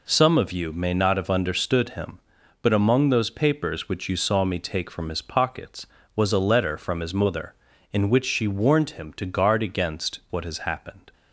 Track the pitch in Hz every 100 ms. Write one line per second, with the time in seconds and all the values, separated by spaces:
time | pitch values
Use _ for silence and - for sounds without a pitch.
0 | - - 160 160 95 90 82 80 90 90
1 | 95 95 90 92 90 90 - 127 120 -
2 | - - _ _ _ _ 117 107 104 123
3 | 143 123 110 - 151 143 82 80 - 90
4 | - 90 - 98 95 90 - 95 85 -
5 | 80 80 - - 127 - - - - _
6 | _ - 101 101 98 117 87 76 - 85
7 | 82 98 101 82 76 _ _ _ _ 104
8 | 101 127 127 - 110 98 113 156 147 -
9 | 78 - 92 92 101 110 107 98 85 78
10 | - - _ 90 82 78 - 80 - 92
11 | - _ _